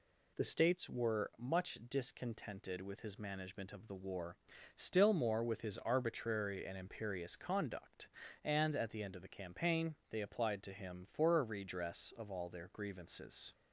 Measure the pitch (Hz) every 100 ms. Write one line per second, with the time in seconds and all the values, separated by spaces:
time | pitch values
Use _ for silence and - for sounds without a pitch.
0 | _ _ _ - - - 165 180 - 127
1 | 117 110 - - 123 170 - - 120 139
2 | 123 - 120 110 - 98 - 92 98 98
3 | 110 95 104 95 95 101 95 101 107 95
4 | 95 92 87 - - - - - - 180
5 | 214 190 117 110 117 110 110 98 110 131
6 | 120 - 113 110 101 98 85 95 92 -
7 | 110 95 85 - - 196 143 - - -
8 | - - - - 156 151 156 139 113 110
9 | 101 92 92 - 92 87 170 165 165 151
10 | _ 110 104 - 113 101 98 92 95 90
11 | 90 - 160 165 113 104 98 92 85 -
12 | - - 104 95 87 87 87 - 101 92
13 | 85 - 60 - - - _